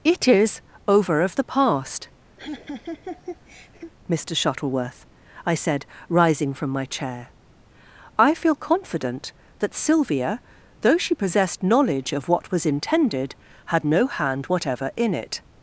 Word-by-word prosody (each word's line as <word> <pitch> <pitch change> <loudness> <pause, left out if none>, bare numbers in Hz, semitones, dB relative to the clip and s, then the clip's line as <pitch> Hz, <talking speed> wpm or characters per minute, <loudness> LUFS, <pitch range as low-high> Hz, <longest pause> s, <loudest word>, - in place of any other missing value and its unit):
"It 330 -2 +2
is 220 -3 +5 0.3
over 200 -6 +4
of 185 +1 0
the 270 - +1
past, 240 - 0 2.0
Mister 165 -1 -3
Shuttleworth," 130 -5 -2 0.4
I 170 - +1
said, 150 -3 -1 0.2
rising 160 -5 +3
from 140 +1 -5
my 135 0 -3
chair. 125 -3 -8 0.8
"I 300 - +6
feel 325 -1 +2
confident 165 - -3 0.2
that 205 - -3
Sylvia, 245 - +2 0.4
though 265 +10 +5
she 350 -2 0
possessed 195 - 0
knowledge 185 - +2
of 145 +2 -5
what 175 - 0
was 175 -3 0
intended, 150 - 0 0.3
had 165 -2 -1
no 165 - +3
hand 135 - -3
whatever 135 -7 -2
in 230 -4 +1
it. 155 - -6
170 Hz, 125 wpm, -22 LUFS, -, 2.0 s, I